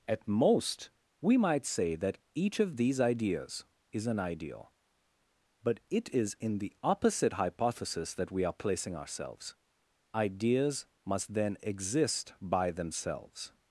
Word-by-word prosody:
At 110 -1 -2
most 105 0 +4 0.3
we 230 - +7
might 165 - +4
say 80 - +1
that 95 +4 -2 0.2
each 200 +8 0
of 195 - +2
these 130 +3 +2
Ideas 115 -6 +1 0.3
is 110 +1 -4
an 115 -3 +1
ideal. 85 -4 -6 0.9
But 120 - +1
it 220 +4 0
is 110 -6 +1
in 110 -2 -1
the 100 -1 -6
opposite 200 +4 +3
hypothesis 115 -8 -1
that 90 - -3
we 95 0 0
are 85 -2 0
placing - - -2
ourselves. - - -8 0.6
Ideas 115 +7 +2 0.2
must 95 +1 -2
then 105 -3 0
exist 105 +9 0
by 90 -1 +1
themselves. 85 -2 -5
110 Hz, 135 wpm, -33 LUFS, 95-135 Hz, 0.9 s, we